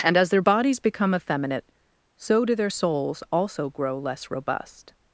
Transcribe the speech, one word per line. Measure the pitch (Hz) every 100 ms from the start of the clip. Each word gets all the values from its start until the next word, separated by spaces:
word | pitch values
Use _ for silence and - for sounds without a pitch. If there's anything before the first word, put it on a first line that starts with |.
And | 165 170
as | 180
their | 196
bodies | 185 208 269 254
become | 220 - 196
effeminate, | 185 - 143 139 135 _ _ _ _ _ _
so | - 220
do | 240
their | 226 208
souls | - 180 147 139 156 -
also | 165 202 - 143
grow | 143 135 131
less | 139 127 -
robust. | 135 135 131 - - - _ _